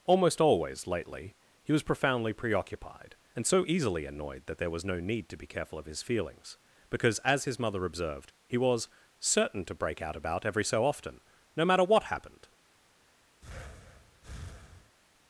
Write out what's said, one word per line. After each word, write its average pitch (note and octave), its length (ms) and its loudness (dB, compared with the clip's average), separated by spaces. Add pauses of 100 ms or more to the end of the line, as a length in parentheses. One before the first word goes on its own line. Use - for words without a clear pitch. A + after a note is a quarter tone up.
Almost F3 360 6
always, E2 460 4
lately, D2+ 480 -6 (280)
he D3 100 0
was D3+ 100 2
profoundly B2+ 500 0
preoccupied, - 800 -4 (200)
and A#2 100 -4
so F#3 200 4
easily A2 400 0
annoyed C#2+ 400 -8
that E2 140 -8
there F2 120 0
was E2+ 140 -4
no F2+ 160 -2
need G#2 280 -4
to F#2 80 -12
be - 100 -14
careful D#2+ 320 -8
of D2+ 80 -12
his D#2 160 -10
feelings, - 540 -4 (320)
because A#2 300 0
as C3+ 260 2
his B2+ 140 -4
mother G2+ 260 -2
observed D#2 480 -6 (140)
he A#2+ 120 -2
was B2 300 0 (300)
"certain - 460 0
to F#2 100 -8
break D#2+ 260 -4
out D#2 140 -6
about D#2+ 300 -4
every G#2 200 2
so A#2 200 2
often, D#2+ 360 -4 (340)
no D#3 100 2
matter F#3 180 6
what G3 220 6
happened!" - 420 -8 (2750)